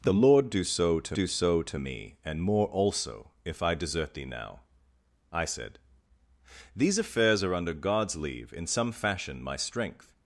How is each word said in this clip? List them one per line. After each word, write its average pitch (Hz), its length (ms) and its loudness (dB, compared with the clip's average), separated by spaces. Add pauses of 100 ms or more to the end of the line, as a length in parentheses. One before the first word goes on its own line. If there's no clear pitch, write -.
The 92 100 4
Lord 131 360 8
do 101 140 2
so 85 360 2
to - 160 -6
do 95 140 0
so 85 360 2
to 78 160 -8
me 64 480 -8
and 78 160 -6
more 104 280 2
also 92 640 -2 (120)
if 82 180 -6
I 85 120 0
desert 80 400 -4
thee 69 100 -10
now," 57 360 -12 (720)
I 82 120 -2
said. - 360 -10 (960)
"These 185 220 2
affairs 110 440 2
are, 90 120 0
under 85 200 -2
God's 98 400 0
leave, 69 380 -8
in 104 140 -8
some 117 260 -2
fashion 87 500 -4
my 67 140 -6
strength." - 580 -8 (120)